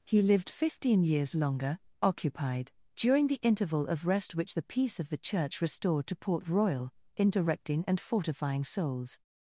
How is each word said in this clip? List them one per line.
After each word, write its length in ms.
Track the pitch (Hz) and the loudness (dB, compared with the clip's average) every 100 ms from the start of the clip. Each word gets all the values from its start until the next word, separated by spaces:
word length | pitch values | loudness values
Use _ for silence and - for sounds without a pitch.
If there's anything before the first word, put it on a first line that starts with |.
He 180 | _ 214 | _ 2
lived 280 | 202 202 - | 4 2 0
fifteen 540 | - 311 - 262 202 | -4 -4 -2 2 4
years 320 | 165 151 143 | 4 2 0
longer, 440 | 165 143 135 135 165 - _ | 0 0 0 -4 -4 -10 _
occupied, 720 | 202 - 151 - 135 127 127 _ _ | 0 0 -4 -2 -4 -4 -6 _ _
during 320 | - 233 277 285 | -2 2 4 2
the 120 | 277 | 2
interval 460 | 233 214 180 156 147 | 2 2 2 0 0
of 180 | 160 | -2
rest 300 | 170 196 - | 0 0 0
which 200 | 165 165 | -4 -4
the 100 | - | -4
Peace 360 | - 254 262 - | -4 -2 -2 -2
of 100 | 151 | -4
the 80 | 147 | -6
Church 440 | - 190 143 - | -2 -2 -2 -2
restored 460 | 165 - 190 151 - | -2 0 0 0 -2
to 80 | |
Port 320 | 180 - 170 165 | -6 -2 -4 0
Royal, 440 | 185 214 131 127 - - | 0 2 0 -4 -12 -14
in 140 | - 202 | 2 2
directing 540 | 190 165 156 - 151 185 | 4 0 -2 -2 -2 0
and 140 | 185 | -2
fortifying 640 | - 226 160 143 143 139 | 0 -2 -2 -4 -2 -2
souls. 560 | 139 - 156 127 123 - _ _ | -2 -2 -2 -4 -8 -12 _ _